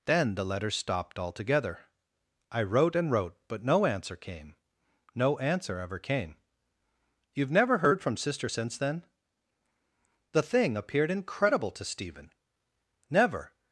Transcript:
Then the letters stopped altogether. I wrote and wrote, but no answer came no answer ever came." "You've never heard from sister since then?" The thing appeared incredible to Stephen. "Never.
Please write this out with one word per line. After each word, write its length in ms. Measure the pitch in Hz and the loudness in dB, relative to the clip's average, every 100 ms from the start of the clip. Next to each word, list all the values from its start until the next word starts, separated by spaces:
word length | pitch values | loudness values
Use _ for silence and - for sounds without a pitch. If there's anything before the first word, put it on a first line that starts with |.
Then 300 | - 165 131 | 2 2 2
the 100 | 98 | 0
letters 300 | 95 95 107 | -2 -2 -4
stopped 440 | - - 92 87 - | -4 -2 -4 -4 -6
altogether. 600 | 87 - 107 147 107 82 _ _ _ _ _ _ _ | -8 -6 0 0 0 -10 _ _ _ _ _ _ _
I 120 | 117 | -4
wrote 320 | 101 117 170 | 2 4 4
and 160 | 165 165 | 2 2
wrote, 260 | 117 87 - _ | 2 0 -8 _
but 160 | 110 | -6
no 220 | 120 180 | 2 2
answer 300 | 190 98 - | 4 0 -6
came 400 | 90 - 85 76 - _ _ _ _ _ | -12 -10 -12 -14 -20 _ _ _ _ _
no 240 | 120 131 147 | 0 2 2
answer 380 | 131 180 - 90 | 0 -2 -2 -6
ever 220 | 90 92 | -6 -8
came." 380 | - 135 80 80 _ _ _ _ _ _ _ _ _ | -2 -2 -4 -12 _ _ _ _ _ _ _ _ _
"You've 180 | - 135 | -4 2
never 280 | 170 247 233 | 4 4 4
heard 220 | 147 190 | 4 4
from 140 | 139 | 0
sister 320 | - 147 139 | -2 -4 -4
since 320 | 139 - 117 - | -4 -2 -4 -2
then?" 300 | 139 165 - _ _ _ _ _ _ _ _ _ _ _ _ | -2 -4 -10 _ _ _ _ _ _ _ _ _ _ _ _
The 80 | 156 | 0
thing 340 | 143 247 196 107 | 2 2 2 0
appeared 340 | - 143 156 | -2 0 0
incredible 600 | 196 190 - 208 254 110 | -2 -6 0 2 2 -2
to 140 | - - | -6 -12
Stephen. 480 | - 90 78 71 _ _ _ _ _ _ _ _ | -8 -10 -10 -20 _ _ _ _ _ _ _ _
"Never. 440 | 170 233 87 - _ _ | 2 2 0 -10 _ _